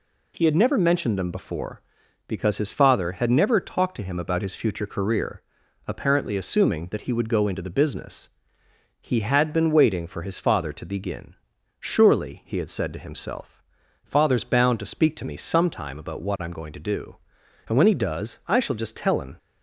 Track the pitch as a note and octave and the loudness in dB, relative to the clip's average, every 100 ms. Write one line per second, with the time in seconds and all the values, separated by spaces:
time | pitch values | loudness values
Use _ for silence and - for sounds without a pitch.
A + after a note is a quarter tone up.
0 | _ _ _ - D#3+ D#3 B3 G#3 E3+ F3 | _ _ _ 0 2 4 2 4 2 2
1 | B2+ G2 F2+ E2+ - D#2+ A1 - _ _ | 0 0 -2 -4 -6 -6 -6 -10 _ _
2 | _ _ - G#2 A2 - G#2 - C#3 A#2 | _ _ -8 -2 0 0 -4 4 4 4
3 | F2 F2+ A#2+ B2 G#3+ A3 - - F#3 - | 0 -2 2 2 2 0 0 -2 -2 -2
4 | F#2 F2+ F2 F2+ G2+ - A2 - G2+ - | -6 -4 -2 -2 -4 -2 -4 -2 -6 -2
5 | G2 A2 A#1 - _ _ _ _ - - | 0 0 -2 -8 _ _ _ _ -10 -4
6 | C#3 C#3+ C#3+ G2 - G#3 E3 D#2+ E2+ G#2 | 0 0 0 -4 -2 2 2 0 -4 -6
7 | - A#2+ A2+ A2 G#2 F#2 F2+ A2+ D3 G2 | -4 -2 0 2 2 -2 -4 0 0 -2
8 | - - - _ _ _ _ _ _ _ | -8 -12 -12 _ _ _ _ _ _ _
9 | - A#2+ G#2 C#3 D#3 D#3 D#3+ D3+ B2+ F2+ | -2 0 2 2 2 2 4 6 6 2
10 | E2 - F2 - A#2 G#2 D#2 - E2+ G2 | -4 -6 -8 -2 0 0 0 -8 -6 -6
11 | G2+ C2 G1+ - _ _ _ _ - - | -4 -8 -12 -20 _ _ _ _ -4 6
12 | A3 A#2 C#2 C#2+ _ F#2 D#2+ - E2 D#2 | 6 6 0 -10 _ -4 -4 -4 -4 -4
13 | D#2 D2+ - G1+ - _ _ _ _ _ | -10 -8 -6 -8 -12 _ _ _ _ _
14 | _ C#3+ D3+ B2+ - B2 B2 A#2 - - | _ 2 4 2 2 2 4 2 -4 0
15 | D#3 - - D2 - E3 F3 - D2 C#2+ | 0 0 -10 -6 0 2 2 -2 -8 -8
16 | E2+ E2 F#2 G2 E2+ D#2+ D#2+ D#2+ G2+ F#2+ | -8 -6 -4 -4 -4 -6 -10 -8 -4 -4
17 | - - _ _ _ _ - A#2+ G3 D3+ | -6 -18 _ _ _ _ 0 4 4 4
18 | G2 D#2+ A2 - - A3 - A2+ A2+ - | 0 -2 -6 -8 -2 -2 0 -4 -6 -4
19 | - D3+ C2 E2+ _ _ | -2 -2 -4 -14 _ _